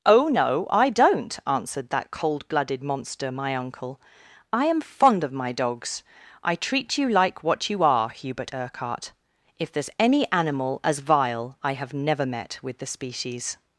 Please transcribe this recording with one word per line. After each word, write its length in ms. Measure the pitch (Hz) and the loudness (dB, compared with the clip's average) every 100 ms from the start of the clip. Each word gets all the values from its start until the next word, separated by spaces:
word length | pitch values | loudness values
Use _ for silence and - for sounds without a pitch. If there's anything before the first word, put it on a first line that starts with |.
Oh, 220 | - 220 311 | 8 6 6
no, 400 | 220 123 135 202 | 2 2 0 0
I 200 | 208 269 | 2 2
don't," 480 | 226 277 151 - - - | 4 4 4 -4 -10 -2
answered 420 | 135 - - 123 | -2 -2 -10 -4
that 220 | 135 - | -4 -4
cold 360 | - 160 147 - | -4 -2 -2 -2
blooded 360 | 151 135 131 | -2 -2 -4
monster, 480 | 143 139 - - 135 | -4 -6 -6 -8 -6
my 240 | 131 135 | -4 -4
uncle," 440 | 131 127 - 127 135 _ - - - _ | -4 -6 -10 -12 -12 _ -20 -20 -20 _
I 140 | 226 | 0
am 160 | 302 330 | 2 0
fond 420 | - - 269 196 | -4 6 6 6
of 80 | 147 | -2
my 200 | 135 123 | -4 -4
dogs. 520 | 123 123 120 - - _ - - - | -2 -2 -2 -10 -12 _ -20 -20 -6
I 120 | - | -4
treat 420 | 175 - 269 240 - | -4 -2 -4 -2 -2
you 100 | 269 | 2
like 360 | 196 185 - | 4 2 0
what 260 | 156 - - | -2 0 -2
you 140 | 208 | 2
are, 260 | 156 123 113 | 4 4 0
Hubert 420 | - 135 127 120 | -6 -8 -8 -8
Urquhart. 580 | 131 123 - 120 120 - _ _ _ _ _ | -8 -8 -8 -8 -8 -10 _ _ _ _ _
If 140 | 165 | -4
there's 180 | 147 147 - | -4 -6 0
any 260 | 226 285 - | 2 4 2
animal 480 | 180 160 139 131 135 | 2 0 0 -2 -2
as 160 | 160 143 | -2 -4
vile 580 | 139 151 127 117 120 135 | 2 4 4 -2 -8 -6
I 120 | 139 | -6
have 200 | 135 131 | -4 -6
never 320 | 143 147 151 131 | -4 -2 0 -2
met 340 | 120 98 - | -4 -8 -10
with 180 | 131 120 | -10 -10
the 60 | 131 | -12
species." 720 | - 131 123 127 120 - - _ | -10 -10 -8 -8 -8 -10 -10 _